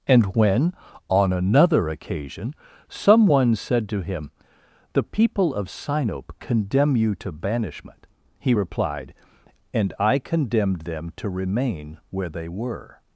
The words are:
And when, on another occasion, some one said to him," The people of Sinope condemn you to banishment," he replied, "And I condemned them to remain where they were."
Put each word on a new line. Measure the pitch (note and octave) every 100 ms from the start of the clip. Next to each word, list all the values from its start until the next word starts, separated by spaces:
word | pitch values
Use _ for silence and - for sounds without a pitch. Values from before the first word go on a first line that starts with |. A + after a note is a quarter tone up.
| -
And | B2+ G2+
when, | A2+ G#2+ G2+ E3 - - - _
on | F#2+ F#2+
another | F#2 F#2 B2+ E3+ D3 D#2+
occasion, | D#2+ - F2 C#2+ - G#2+ - - - _
some | - - A3+
one | G#3 C#3+ B2
said | A2 - B2 G#2+
to | G2+
him," | F2 E2+ D2+ _ _ _ _ _ _
The | C#3
people | - - A3+ - F3
of | G#2 G2
Sinope | - - D3 B2 C#2+ - -
condemn | - A#2 G2+ C3+ D3 B2+
you | A2 G2+
to | G2
banishment," | D2+ G2 A#2 F#2+ - - - - _ _ _
he | C3
replied, | A2+ F#2+ - F2 D2 C2 - _ _ _ _ _
"And | A#2+ G2 -
I | G#2 C#3
condemned | - E3 B2 A2+ G2+ F2+
them | D#2+ D#2+ E2+ -
to | G#2
remain | F#2 F#2+ G#2+ C3+ D#2+ D2+ D#2+ _
where | F#2+ F2+
they | E2 E2
were." | F#2 B2 D#2+ G#1 - _